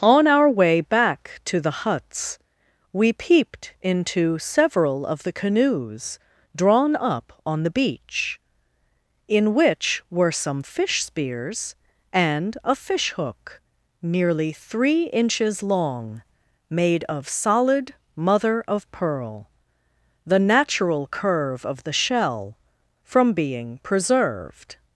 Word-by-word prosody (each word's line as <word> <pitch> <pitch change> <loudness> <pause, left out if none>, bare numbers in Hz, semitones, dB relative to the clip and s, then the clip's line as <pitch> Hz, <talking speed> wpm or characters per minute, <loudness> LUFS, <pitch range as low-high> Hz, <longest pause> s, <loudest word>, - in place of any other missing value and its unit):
On 255 +9 +8
our 290 0 +7
way 180 -9 +4
back 220 +7 0
to 180 - 0
the 160 -2 -4
huts - - -4 0.5
we 220 +4 +3
peeped 330 -4 +1
into 175 -3 0
several 160 - +1
of 155 0 -5
the 180 - -5
canoes 200 - -1 0.4
drawn 235 +11 +4
up 120 - -4
on 155 0 -2
the 170 - 0
beach, 260 +9 -2 0.9
in 215 0 +3
which 310 +3 +2
were 175 -1 +2
some 140 -2 -3
fish 365 - -1
spears 135 - -6 0.4
and 180 +2 0
a 255 - +2
fish 375 +7 -2
hook, - - -9 0.4
nearly 170 -2 0
three 260 - 0
inches 225 -3 0
long, 130 - -3 0.4
made 170 0 +1
of 145 -3 -7
solid 255 +5 +1 0.2
mother 210 +7 +1
of 205 0 -3
pearl, 120 - -6 0.7
the 190 +4 +4
natural 195 - +3
curve 140 -6 -2
of 130 - -7
the 155 - -7
shell 125 - 0 0.5
from 250 -2 +3
being 125 - -5
preserved. 195 +7 -1
185 Hz, 115 wpm, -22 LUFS, 155-230 Hz, 0.9 s, On